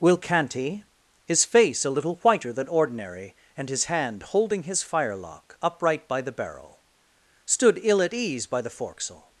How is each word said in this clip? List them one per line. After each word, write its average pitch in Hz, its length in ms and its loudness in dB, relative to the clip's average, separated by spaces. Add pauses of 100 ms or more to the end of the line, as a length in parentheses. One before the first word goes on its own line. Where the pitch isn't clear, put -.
Will 175 160 6
Canty, 170 640 -2 (420)
his 165 200 2
face 226 400 4
a 139 60 0
little 151 320 -2
whiter 185 280 4
than 135 160 -6
ordinary 113 680 -2 (200)
and 135 140 -8
his 135 160 -2
hand 131 380 -4
holding 202 400 0
his 180 180 -4
firelock 98 800 -6
upright 170 460 0
by 131 140 -4
the 127 100 -8
barrel, 78 480 -12 (680)
stood 208 380 4
ill 208 180 4
at 175 100 0
ease 196 360 -4
by 123 160 -2
the 120 80 -6
forecastle. - 560 -12 (140)